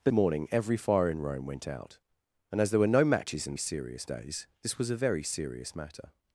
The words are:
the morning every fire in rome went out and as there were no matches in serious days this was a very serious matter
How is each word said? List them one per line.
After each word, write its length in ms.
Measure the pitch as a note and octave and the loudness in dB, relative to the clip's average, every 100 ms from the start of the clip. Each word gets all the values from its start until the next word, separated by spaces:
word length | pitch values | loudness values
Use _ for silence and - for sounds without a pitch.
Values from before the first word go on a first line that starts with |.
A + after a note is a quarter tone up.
the 80 | - | 6
morning 380 | A2+ F#2+ D2+ D2+ | 6 4 2 0
every 240 | A#2 G#2+ | 0 0
fire 340 | A#2 - G2+ F2 | -2 2 4 4
in 120 | D#2+ | 0
rome 240 | D2 C#2 | -4 -4
went 200 | C2+ C2+ | -6 -8
out 340 | - C2 - - _ _ _ _ _ | -8 -10 -12 -20 _ _ _ _ _
and 80 | G#2 | 0
as 120 | G#2 | 4
there 100 | G#2+ | 4
were 60 | G#2 | 6
no 180 | B2 | 6
matches 420 | D3+ A#2+ - D#2 C#2+ | 4 2 0 -8 -6
in 80 | C#2 | -6
serious 500 | - D#2+ B1 B1 | -6 -6 -8 -10
days 420 | - B1 A1+ - - _ | -8 -8 -8 -12 -14 _
this 160 | A#2 - | -8 -4
was 140 | A#2+ | -4
a 40 | A#2 | 0
very 280 | B2+ E2+ | 0 0
serious 500 | D2+ - D2 B1 B1 | -4 -6 -6 -6 -10
matter 380 | E2+ D2 - - _ _ | -10 -10 -14 -20 _ _